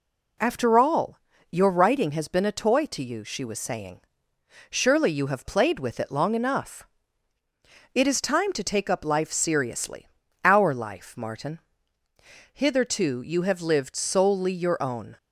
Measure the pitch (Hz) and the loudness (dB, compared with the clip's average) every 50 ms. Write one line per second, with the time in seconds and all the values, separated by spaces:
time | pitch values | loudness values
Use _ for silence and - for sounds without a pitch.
0 | _ _ _ _ _ _ _ _ 214 240 - - - 233 226 233 254 302 320 220 | _ _ _ _ _ _ _ _ -4 -4 -2 0 2 6 6 6 6 6 2 0
1 | 131 127 - _ _ _ _ _ _ _ - 170 196 196 180 175 180 208 269 285 | -2 -4 -8 _ _ _ _ _ _ _ 0 2 2 2 6 4 4 4 4 2
2 | 214 151 143 160 147 - - 180 196 208 - - - 220 226 285 320 - - - | 0 -2 -2 -4 -6 -2 0 0 0 0 -4 0 0 2 2 2 0 -2 -6 -10
3 | 135 120 123 110 104 - - - 135 113 104 - - - 123 113 98 92 92 - | -8 -8 -8 -10 -10 -10 -8 -8 -8 -8 -8 -8 -6 -6 -8 -8 -8 -12 -16 -18
4 | _ _ _ _ _ _ _ _ _ _ _ - - _ - - - 247 277 320 | _ _ _ _ _ _ _ _ _ _ _ -20 -20 _ -6 0 2 4 4 4
5 | 311 196 156 139 139 139 139 123 - - - 196 240 330 339 214 135 117 - - | 2 2 0 0 -2 -4 -4 -8 -8 -2 0 2 2 2 0 -2 -4 -6 -4 -6
6 | 117 - 143 143 165 208 226 226 240 254 262 185 - - - - - _ _ _ | -8 -4 -2 -2 0 0 0 -2 -2 -2 -2 -4 -6 -8 -18 -20 -20 _ _ _
7 | _ _ _ _ _ _ _ _ _ _ _ _ _ _ - - - _ _ 240 | _ _ _ _ _ _ _ _ _ _ _ _ _ _ -20 -20 -20 _ _ 2
8 | 269 277 269 - - - 277 330 403 415 269 - 196 - - 202 196 - 185 - | 2 2 2 -2 -2 -2 0 0 0 -2 -4 -6 -6 -2 -2 -2 0 0 -4 -2
9 | - 151 147 156 160 - - - - 165 156 147 131 117 - - - - 60 - | 0 -2 0 0 0 -2 -4 -4 -2 2 2 0 0 -2 -6 -8 -8 -8 -10 -18
10 | - _ _ _ _ _ _ _ - 180 196 208 202 165 135 123 113 107 101 - | -18 _ _ _ _ _ _ _ 4 6 6 6 6 4 0 -2 -6 -8 -10 -14
11 | - - - 127 117 110 110 - - 143 160 165 _ _ _ _ _ _ _ _ | -18 -18 -12 -10 -8 -8 -8 -8 -8 -10 -10 -10 _ _ _ _ _ _ _ _
12 | _ _ _ _ _ - - - - _ _ - 262 294 254 269 247 - - - | _ _ _ _ _ -20 -20 -20 -20 _ _ -2 -2 2 2 2 0 0 0 0
13 | 190 147 123 123 123 135 160 175 175 196 190 175 170 165 160 143 131 - - - | 0 0 0 -4 -6 -2 -2 0 0 0 -2 -2 0 2 2 2 2 -2 -8 -8
14 | - - - 196 185 202 202 190 185 185 190 175 175 175 175 - 143 131 120 117 | -6 0 2 2 4 4 2 0 -2 -4 -4 -2 -2 -2 0 0 -2 -4 -4 -6
15 | 101 - 117 _ _ _ | -8 -12 -18 _ _ _